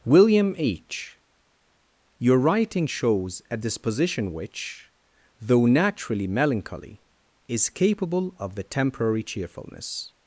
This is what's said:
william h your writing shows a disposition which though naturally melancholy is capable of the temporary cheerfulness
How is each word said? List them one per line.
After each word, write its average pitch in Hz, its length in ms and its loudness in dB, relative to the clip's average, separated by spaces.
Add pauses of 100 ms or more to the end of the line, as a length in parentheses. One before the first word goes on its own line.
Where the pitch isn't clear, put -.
william 196 520 6
h - 640 -6 (1000)
your 127 180 4
writing 180 500 0
shows 95 540 -2 (100)
a 117 60 -6
disposition 110 720 -4
which - 600 -12 (500)
though 120 240 4
naturally 123 600 2
melancholy 104 760 -2 (480)
is 120 200 -2
capable 185 720 -2
of 98 160 -8
the 98 80 -8
temporary 113 600 -2
cheerfulness - 920 -12 (140)